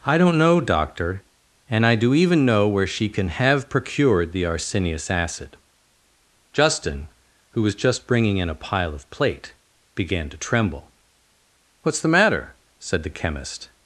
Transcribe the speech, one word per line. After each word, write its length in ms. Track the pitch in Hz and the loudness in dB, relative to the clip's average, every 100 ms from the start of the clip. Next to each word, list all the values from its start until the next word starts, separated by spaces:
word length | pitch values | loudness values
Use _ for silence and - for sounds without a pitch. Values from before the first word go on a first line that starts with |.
"I 120 | - 165 | 0 4
don't 200 | 180 160 | 4 4
know, 240 | 165 170 | 4 4
doctor, 600 | 120 80 78 - 85 95 _ _ _ _ _ | 2 0 0 -4 -6 -6 _ _ _ _ _
and 160 | 110 | 2
I 100 | 117 | 2
do 180 | 117 120 | 2 2
even 320 | 147 180 170 | 2 4 4
know 220 | 127 104 104 | 4 4 2
where 200 | 101 95 | 2 -2
she 220 | - 107 | -2 -4
can 200 | - 90 | -2 -4
have 400 | - 127 139 127 | 0 2 2 0
procured 600 | 135 - - 143 92 85 | -4 -4 0 2 2 0
the 140 | 92 | -2
arsenious 640 | 85 82 - 104 90 78 - | -2 -2 -4 -2 -2 -4 -2
acid." 480 | 90 85 - - - _ _ _ _ _ _ _ _ _ | -2 -2 -6 -16 -20 _ _ _ _ _ _ _ _ _
Justin, 540 | - 151 147 82 71 73 _ _ _ _ | 2 2 0 -6 -8 -12 _ _ _ _
who 100 | 117 | -2
was 140 | 107 | 0
just 320 | - 131 120 - | 2 0 -2 0
bringing 300 | 120 110 98 | 2 2 0
in 120 | 87 | -2
a 60 | |
pile 380 | 78 - 98 87 | -6 -4 -2 -2
of 160 | 73 - | -6 -14
plate, 440 | - 139 - - _ _ _ _ | -4 -2 -2 -14 _ _ _ _
began 340 | - 87 87 76 | -8 -4 -4 -4
to 80 | 78 | -10
tremble. 540 | - 117 104 69 - _ _ _ _ _ _ _ _ _ | -2 0 0 -4 -16 _ _ _ _ _ _ _ _ _
"What's 200 | 160 - | -4 -2
the 60 | 165 | 0
matter?" 480 | 175 214 87 65 - _ _ | 4 2 0 -6 -20 _ _
said 240 | - 90 | -6 -4
the 60 | 82 | -4
chemist. 640 | - 85 71 67 - - _ | -6 -6 -4 -10 -14 -18 _